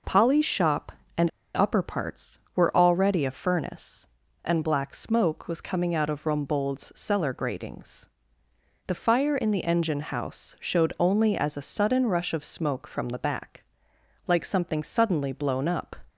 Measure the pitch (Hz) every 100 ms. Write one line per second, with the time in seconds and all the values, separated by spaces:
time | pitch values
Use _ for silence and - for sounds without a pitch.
0 | - 190 240 302 294 - 165 143 - -
1 | _ - 170 _ _ - 196 202 - -
2 | 85 - - - _ - - - 175 175
3 | 196 185 135 - 185 180 135 - - -
4 | - _ _ _ - 170 156 143 139 -
5 | - 226 185 156 - 165 - 180 175 165
6 | 151 147 156 151 143 147 139 135 - -
7 | - 202 147 123 127 95 110 58 - -
8 | - _ _ _ _ _ _ _ - -
9 | - 240 294 294 214 202 - 170 165 143
10 | 147 127 85 - - - - 175 160 -
11 | 175 208 220 202 151 147 - - 208 254
12 | 247 175 170 156 - - 151 131 - -
13 | 123 123 147 131 - - _ _ _ _
14 | _ _ - 175 - 190 175 156 151 -
15 | 220 160 139 131 143 131 147 170 - -
16 | -